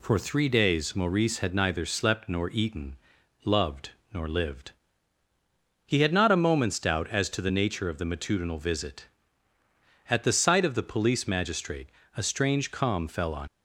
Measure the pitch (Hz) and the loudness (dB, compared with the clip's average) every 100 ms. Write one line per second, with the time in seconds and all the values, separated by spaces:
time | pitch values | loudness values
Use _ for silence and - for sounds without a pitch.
0 | - 101 - 143 143 120 101 82 76 98 | 2 0 2 -2 2 4 4 2 0 -2
1 | 87 98 113 - 95 98 95 87 80 - | 0 2 0 0 -2 2 0 0 -4 0
2 | 113 110 - 85 87 110 107 - 69 69 | 0 0 -2 -4 -2 -2 -2 -4 -10 -12
3 | _ _ _ _ 101 104 85 69 - _ | _ _ _ _ 0 2 2 -4 -16 _
4 | _ 87 80 85 80 67 - _ _ _ | _ -8 -2 -2 -2 -6 -16 _ _ _
5 | _ _ _ _ _ _ _ _ _ 143 | _ _ _ _ _ _ _ _ _ 2
6 | 151 180 220 185 170 160 113 - 92 80 | 2 4 4 4 4 2 2 0 0 0
7 | 82 107 90 - 92 95 104 - 90 76 | -2 -2 -2 -2 0 0 0 -2 -6 -4
8 | 85 85 - 101 87 80 80 80 73 - | -4 -4 -2 -2 -2 -4 -4 -4 -6 -12
9 | - _ _ _ _ _ _ _ _ _ | -20 _ _ _ _ _ _ _ _ _
10 | - 120 127 - - 185 175 120 - 113 | -2 0 2 2 4 4 2 -2 -2 0
11 | 110 127 - 92 82 82 - 71 67 _ | 2 2 0 -2 -2 -6 -8 -10 -12 _
12 | _ - - - 139 139 135 - 131 95 | _ -6 -4 0 0 2 -2 0 0 0
13 | 80 - 82 73 73 _ | -2 -2 -2 -4 -10 _